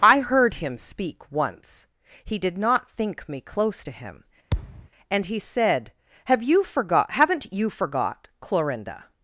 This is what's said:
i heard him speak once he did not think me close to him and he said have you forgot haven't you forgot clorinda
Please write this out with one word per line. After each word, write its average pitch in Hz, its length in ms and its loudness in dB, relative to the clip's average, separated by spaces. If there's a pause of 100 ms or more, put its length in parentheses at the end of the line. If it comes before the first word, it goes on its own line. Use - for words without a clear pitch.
i 247 200 8
heard 247 340 4
him 127 220 -6
speak - 540 -6
once 139 560 -4 (360)
he 214 160 -6
did 180 180 -4
not 226 320 0
think - 400 -6
me 143 100 -8
close - 460 -2
to 143 80 -8
him 101 340 -16 (840)
and 196 160 0
he 208 140 -4
said 170 520 0 (340)
have 247 160 4
you 330 220 4
forgot 175 480 0
haven't 302 400 2
you 208 180 -2
forgot 135 600 -4 (120)
clorinda 135 680 -4 (140)